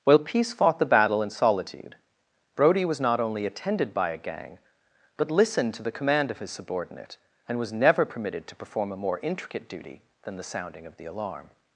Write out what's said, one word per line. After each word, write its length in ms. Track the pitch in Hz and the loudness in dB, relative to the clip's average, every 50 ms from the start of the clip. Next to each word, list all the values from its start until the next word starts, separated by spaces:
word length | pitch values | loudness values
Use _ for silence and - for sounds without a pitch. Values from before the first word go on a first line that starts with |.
| _ | _
While 160 | 143 143 151 | 8 8 8
Peace 320 | 151 - - 233 233 233 | 6 2 0 0 0 0
fought 280 | - - 156 160 156 - | 0 2 2 2 4 2
the 60 | 156 | 2
battle 360 | 131 135 110 107 101 107 107 | 6 6 6 6 4 2 0
in 80 | 107 101 | -2 -2
solitude, 640 | - - 127 117 104 92 85 - - - - - - _ _ _ _ _ _ _ _ _ _ _ _ | -2 2 4 4 4 2 -2 -8 -12 -14 -16 -18 -18 _ _ _ _ _ _ _ _ _ _ _ _
Brodie 300 | - 139 160 160 170 185 | 4 4 4 4 4 0
was 140 | 170 156 135 | -2 -2 0
not 200 | 135 120 117 117 | 0 0 2 2
only 260 | 117 110 110 107 104 | 0 -2 -2 -2 -4
attended 480 | 98 - - - 190 214 190 151 107 90 | -4 -4 -4 -4 -4 -2 -2 -2 -2 0
by 160 | 98 92 85 | -2 -2 -2
a 80 | 82 | -4
gang, 400 | 78 - 92 80 82 - 67 87 - _ _ _ _ _ _ _ _ _ _ _ | -6 -8 -10 -10 -10 -12 -16 -18 -20 _ _ _ _ _ _ _ _ _ _ _
but 140 | - 147 151 | -4 -2 0
listened 460 | 156 180 226 220 - 170 127 113 107 | 4 4 4 4 2 0 0 0 -4
to 80 | - 110 | -4 -6
the 80 | 113 | -6
command 400 | - - 139 139 147 151 143 123 | -6 -2 0 2 2 2 0 -2
of 80 | 107 - | -4 -8
his 100 | 104 92 | -8 -10
subordinate, 680 | - - 95 - 92 90 85 - - 64 55 - - _ _ _ _ _ _ | -10 -12 -8 -6 -6 -6 -6 -8 -10 -16 -16 -16 -18 _ _ _ _ _ _
and 120 | - 120 120 | -6 -4 -4
was 120 | 120 104 | -4 -4
never 320 | 110 110 127 151 165 175 156 | -2 4 4 4 6 4 0
permitted 440 | - - 120 107 95 87 85 - | 0 -2 -6 -6 -4 -6 -6 -10
to 80 | - - | -12 -16
perform 360 | _ 104 - - 110 104 98 | _ -16 -8 -4 -4 -4 -4
a 60 | 98 | -6
more 220 | 95 101 95 90 92 | -4 -4 -4 -4 -2
intricate 480 | - 156 185 180 - - - 113 117 _ | -4 -6 -6 -6 -8 -10 -10 -12 -10 _
duty 320 | 98 85 - 69 67 - _ _ _ _ _ | -14 -14 -12 -14 -16 -18 _ _ _ _ _
than 140 | 107 98 | -12 -10
the 60 | 92 90 | -10 -10
sounding 440 | - - 98 90 87 82 85 82 | -8 -8 -8 -8 -8 -12 -14 -16
of 100 | 82 78 | -16 -16
the 80 | - 80 | -14 -14
alarm. 460 | 82 85 107 107 95 80 71 71 - _ _ _ _ _ | -10 -8 -8 -8 -8 -8 -10 -14 -18 _ _ _ _ _